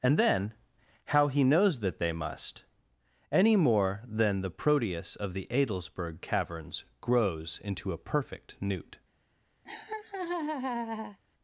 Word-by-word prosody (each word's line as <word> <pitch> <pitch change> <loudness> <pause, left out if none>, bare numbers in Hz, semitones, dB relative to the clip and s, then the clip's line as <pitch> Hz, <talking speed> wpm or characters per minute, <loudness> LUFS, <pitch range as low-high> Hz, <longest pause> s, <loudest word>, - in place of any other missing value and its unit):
and 135 +4 +5
then, 100 +3 +3 0.5
how 145 0 +5
he 140 0 +3
knows 155 +3 +5
that 95 -5 -2
they 85 0 +1
must, 80 -1 -6 0.7
any 215 +4 +6
more 105 - +3
than 110 -4 +1
the 95 -1 -3
Proteus 115 - +1
of 100 -3 -5
the 95 0 -5
Adelsberg 95 - -1
caverns 80 -2 -3 0.2
grows 95 -10 +1
into 100 -1 -4
a 85 - -4
perfect 145 - -4
newt. - - -4
105 Hz, 115 wpm, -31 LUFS, 90-140 Hz, 0.7 s, any